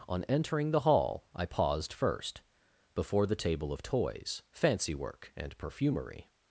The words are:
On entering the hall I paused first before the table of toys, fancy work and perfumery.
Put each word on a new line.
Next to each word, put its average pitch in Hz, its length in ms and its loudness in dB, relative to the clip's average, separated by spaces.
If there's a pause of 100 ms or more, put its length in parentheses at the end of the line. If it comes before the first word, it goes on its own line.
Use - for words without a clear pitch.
On 90 180 0
entering 151 460 0
the 156 100 4
hall 127 540 4
I 90 100 0
paused 78 480 0
first - 480 -2 (540)
before 101 300 2
the 104 100 0
table 76 360 0
of 69 100 -6
toys, - 680 -2
fancy 113 420 0
work - 420 -8
and - 220 -8
perfumery. - 680 -2 (240)